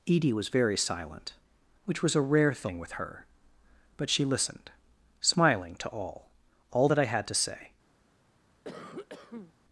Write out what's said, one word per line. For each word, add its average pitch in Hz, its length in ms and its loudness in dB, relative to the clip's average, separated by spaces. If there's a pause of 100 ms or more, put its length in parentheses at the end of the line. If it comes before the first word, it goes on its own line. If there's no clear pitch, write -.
Edie 165 240 4
was 104 160 -2
very 113 300 2
silent, 82 560 -6 (520)
which 170 160 -4
was 165 140 0
a 151 60 4
rare 147 320 4
thing 90 240 -6
with 85 140 -10
her; - 340 -10 (720)
but 147 120 -6
she - 140 2
listened - 460 -2 (500)
smiling 104 560 4
to - 140 -8
all 92 400 -10 (420)
all 131 160 4
that 147 140 4
I 135 80 2
had 107 220 -2
to 107 60 -6
say. - 380 -4 (2000)